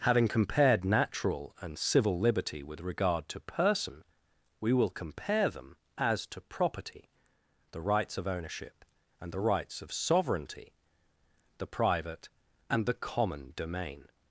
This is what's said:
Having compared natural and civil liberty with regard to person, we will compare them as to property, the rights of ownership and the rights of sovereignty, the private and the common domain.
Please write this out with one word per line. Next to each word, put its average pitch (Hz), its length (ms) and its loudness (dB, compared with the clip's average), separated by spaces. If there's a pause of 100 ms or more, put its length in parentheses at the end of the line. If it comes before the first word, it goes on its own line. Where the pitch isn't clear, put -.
Having 120 280 4
compared 113 540 6
natural 92 760 0
and 80 160 -8
civil 104 420 2
liberty 101 440 0
with 76 180 -10
regard 87 480 -2
to - 100 -8
person, 170 640 -2 (560)
we 113 140 2
will 120 160 4
compare 190 580 -2
them 69 280 -8 (200)
as 117 320 0
to - 140 -12
property, - 720 -6 (600)
the 85 100 -8
rights 101 360 0
of 92 100 -4
ownership - 560 -6 (360)
and 87 120 -10
the 95 80 -4
rights 101 440 0
of - 100 -12
sovereignty, 120 800 0 (840)
the 92 80 -6
private 82 600 -2 (380)
and 110 200 0
the 120 80 0
common 73 600 -4
domain. 82 500 -6 (240)